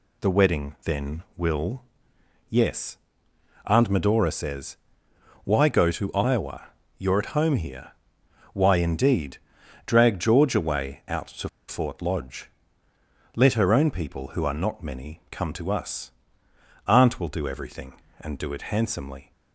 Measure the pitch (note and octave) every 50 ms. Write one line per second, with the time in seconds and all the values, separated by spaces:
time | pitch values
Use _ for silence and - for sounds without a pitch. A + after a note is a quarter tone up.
0 | _ _ _ _ - G2 F2+ G2 G2 F2+ F2 D2+ D2 C#2+ - _ - - D#2 C#2+
1 | C#2+ C#2+ D2+ D#2+ - _ _ F2 F2 E2 D#2 D2 D#2 F#2 B2+ C3 _ _ _ _
2 | _ _ _ _ _ _ _ _ _ _ G#2+ A#2+ A2+ D#2 - - - - - _
3 | _ _ _ _ _ _ _ _ _ _ _ - - - G#2 A#2 A#2+ F#2+ G2 F#2
4 | E2 G2+ G#2+ A2+ F#2+ D#2+ D2 - E2 D2 C#2+ C#2 C2+ - - _ _ _ _ _
5 | _ _ _ _ _ _ _ _ _ - G#2 A#2 D3 D#3 - G#2+ F2 E2+ E2 -
6 | G#2 - - G2 G#2+ B2+ C3+ G#2+ D2+ C#2 C2+ - - - _ _ _ _ _ _
7 | F#2+ F#2+ F#2+ G2+ G2+ - - D3+ D#3 D#3+ D3 G#2 D#2 C#2+ C2 C2 - - _ _
8 | _ _ _ _ _ _ _ _ _ - _ G2 F#2+ G2 F#2+ F2 F2 E2+ E2 D#2+
9 | B2 C#3+ C3+ F2+ D2 C#2 - - _ _ _ _ - - - - _ - A#2 A#2
10 | A#2+ A#2+ G#2 F2+ - A2+ A2+ C3+ D3+ C3+ - G#2+ D#2+ D#2 D2 C#2+ C2+ C#2 C#2+ -
11 | _ - E2 E2 - - - - - D#2 _ _ _ - - - D#2+ D2 C#2 -
12 | F2+ F2 F#2 F2 C2 C2 - - - _ _ _ _ _ _ _ _ _ _ _
13 | _ _ _ _ _ _ _ A#2 B2 C3+ - A#2 G2+ F2+ G#2+ C3 D#3+ D3+ - F#2+
14 | E2 C#2+ - C#2 C2+ - - F2 D#2+ C#2+ C#2 D2+ F2 G#2 - - E2 D2+ C2+ B1+
15 | C2 D2+ E2 _ _ _ - - - D#2+ D2 - E2 F2+ G2+ F2+ - - - -
16 | - - _ _ _ _ _ _ _ _ _ _ _ _ _ _ _ - G#2 B2
17 | C3 A#2+ - - F2 D#2+ - - D2 C2+ C2+ C2 C#2+ - - - C2 C2 - -
18 | _ _ _ _ - D#2 D2 C2+ - C#2+ C#2+ C#2 - - G#2+ G#2+ A2+ - - F2
19 | C#2 C2+ C2+ C#2 - _ _ _ _ _